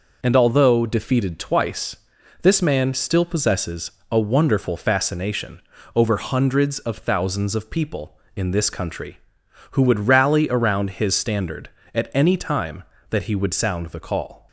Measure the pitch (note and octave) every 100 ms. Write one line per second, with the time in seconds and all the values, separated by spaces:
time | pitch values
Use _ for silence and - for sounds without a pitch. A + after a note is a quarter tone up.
0 | _ _ B2 B2+ A#2+ B2+ C3+ A#2+ A#2 A2
1 | - B2 G2 E2 - E3+ F2 - - -
2 | _ _ _ - F3+ - E3+ C3+ C3 C3
3 | - E3+ F3 E3 A#2+ F#2+ - E2+ - _
4 | _ A2+ G#2 C3 D#3+ G#2 - E2+ - G2
5 | - F2 G2+ G#2 A#1 - _ - - A#2
6 | A2+ G#2 - C3 C3+ C3+ C#3+ C3+ A#2 G#2+
7 | - G2 F#2 G2 G2+ G#2+ - E3 D#3 D#2
8 | D2+ _ _ - F#2 G2 - - F2 -
9 | D#2+ - _ _ _ - - - B2+ G#2
10 | G#2 C3 C#3 D3+ D#3 B2 A2+ G2+ G2 -
11 | G#2 - - G#2 F2 D#2 - _ _ -
12 | A2+ C3+ D#3 F#3 - C#3+ E2 D2+ - _
13 | _ G#2+ F#2 G2+ F#2+ - A2 F2 E2+ E2
14 | - G2 C#2+ - _